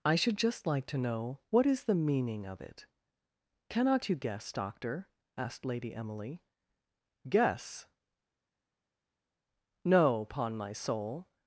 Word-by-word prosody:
I 155 +1 +5
should 210 +5 +3
just 230 +1 +1
like 140 -5 0
to 145 - -4
know 120 +1 -3
what 240 +4 +6
is 270 -2 +3
the 215 - +3
meaning 130 - 0
of 95 -1 -11
it?" - - -16 0.8
"Cannot 260 +1 +3
you 185 - +3
guess, 115 -8 -6
Doctor" 120 - -6 0.3
asked 125 +1 -6
Lady 120 -2 -4
Emily. 110 - -8 0.9
"Guess! - - +2 2.0
No, 150 - +6
'pon 115 -2 -4
my 100 -1 -6
soul! 110 - -4
130 Hz, 125 wpm, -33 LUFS, 110-180 Hz, 2.0 s, what